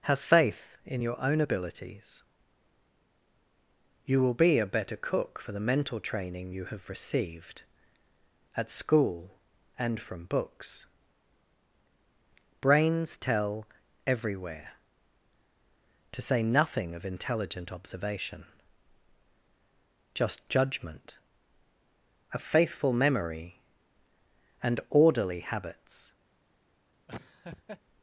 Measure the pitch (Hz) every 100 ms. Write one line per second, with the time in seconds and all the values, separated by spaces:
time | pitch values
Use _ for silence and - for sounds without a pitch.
0 | - 139 - 170 127 - - - - 131
1 | 120 120 135 156 147 101 90 - 92 98
2 | - - _ _ _ _ _ _ _ _
3 | _ _ _ _ _ _ _ _ _ _
4 | - 135 127 120 175 139 101 110 98 107
5 | - 190 - - - 101 107 139 139 113
6 | - 107 92 90 92 92 90 101 - 95
7 | - 139 90 82 - - - _ _ _
8 | _ _ _ _ _ - 113 - - 151
9 | 120 85 95 - _ _ _ - 120 110
10 | - 87 85 135 - _ - - - _
11 | _ _ _ _ _ _ _ _ _ _
12 | _ _ _ _ _ _ 135 147 160 165
13 | 165 - - 110 104 107 107 - _ _
14 | - 123 110 98 90 78 - - _ _
15 | _ _ _ _ _ _ _ _ _ _
16 | _ - - 123 113 131 156 - 87 85
17 | 95 90 - 117 95 90 87 92 - 92
18 | 104 101 - 82 80 _ _ _ _ _
19 | _ _ _ _ _ _ _ _ _ _
20 | _ - 117 - _ 131 135 - 82 71
21 | - - _ _ _ _ _ _ _ _
22 | _ _ _ 135 - 156 170 - 139 120
23 | 139 123 85 80 87 - _ _ _ _
24 | _ _ _ _ _ _ 123 120 - 147
25 | 160 131 95 90 - 110 90 - - -
26 | - _ _ _ _ _ _ _ _ _
27 | - - - - 175 170 - 202 _ _